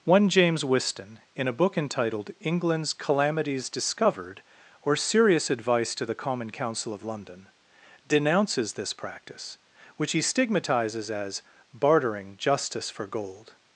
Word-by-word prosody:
One 195 +4 +6
James 170 -5 +5
Whiston, 110 -5 -1 0.2
in 135 -2 -2
a 125 - 0
book 185 +9 +1
entitled 115 -9 -2
"England's 160 -2 0
Calamities 145 -3 0
Discovered, - - -1 0.4
or 145 0 +2
Serious 195 0 +4
Advice 120 -1 0
to - - -5
the 115 - -3
Common 125 -5 -5
Council 115 -1 -5
of 105 -1 -10
London," 95 -4 -11 0.6
denounces 150 - +2
this - - -5
practice, - - -12 0.4
which 150 -1 -1
he 165 - +2
stigmatizes 120 - 0
as 100 -2 -6 0.3
"bartering 115 -10 +2
justice 140 +5 -1
for - - -8
gold." 100 -4 -10
135 Hz, 130 wpm, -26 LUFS, 110-160 Hz, 0.6 s, One